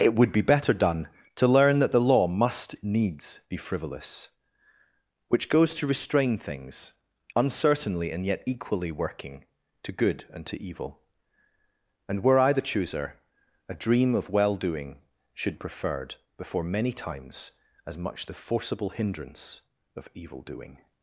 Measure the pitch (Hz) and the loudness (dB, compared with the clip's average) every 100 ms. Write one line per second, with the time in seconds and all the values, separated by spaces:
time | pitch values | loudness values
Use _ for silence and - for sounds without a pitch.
0 | 120 113 117 107 98 143 - 98 92 82 | 4 6 4 4 4 4 4 2 2 0
1 | 78 _ _ - 123 131 139 143 131 123 | -6 _ _ 2 4 6 6 4 4 4
2 | 123 123 87 92 120 - - - 104 107 | 4 4 4 2 2 2 0 -4 -2 0
3 | 104 76 - - _ 90 - 90 76 65 | 0 0 -4 -4 _ -10 -6 -6 -6 -6
4 | - - - _ _ _ _ _ _ _ | -4 -4 -6 _ _ _ _ _ _ _
5 | _ _ _ 117 - 156 160 - 139 135 | _ _ _ -2 2 4 4 2 2 2
6 | - 143 135 110 - 69 65 - - _ | 4 2 2 -2 -4 -10 -6 -6 -6 _
7 | _ _ _ 120 135 - 151 147 110 90 | _ _ _ 0 2 4 4 2 0 -2
8 | 82 82 95 92 - 123 - 98 87 78 | -4 -2 -2 -2 -4 -6 -4 -4 -2 -4
9 | 80 - 71 69 _ _ _ _ - 98 | -6 -6 -14 -14 _ _ _ _ -12 0
10 | 110 78 - - 78 - 92 85 - - | 0 0 -10 -10 -8 -8 -10 -8 -10 -10
11 | _ _ _ _ _ _ _ _ _ _ | _ _ _ _ _ _ _ _ _ _
12 | - 101 117 131 135 139 - 104 87 78 | -6 0 4 4 4 2 0 -2 -2 -4
13 | 69 - _ _ _ _ - 80 113 120 | -6 -10 _ _ _ _ -14 -6 2 4
14 | 127 117 90 101 104 98 92 78 71 71 | 4 0 0 2 2 0 -2 -4 -8 -14
15 | _ _ _ - 104 80 - - 87 71 | _ _ _ -6 -6 -6 -12 -6 -4 -4
16 | 65 - _ _ 90 90 85 101 123 120 | -8 -16 _ _ -6 -4 -2 -2 -2 -4
17 | 87 69 65 - - _ _ _ - 85 | -10 -12 -8 -8 -8 _ _ _ -12 -8
18 | 87 - - - - 117 - - 101 - | -8 -8 -12 -12 -6 -4 -4 -4 -6 -4
19 | 104 85 65 - - - _ _ _ - | -4 -4 -10 -8 -8 -8 _ _ _ -18
20 | - 87 82 67 65 64 60 65 _ _ | -16 -16 -16 -16 -14 -14 -14 -20 _ _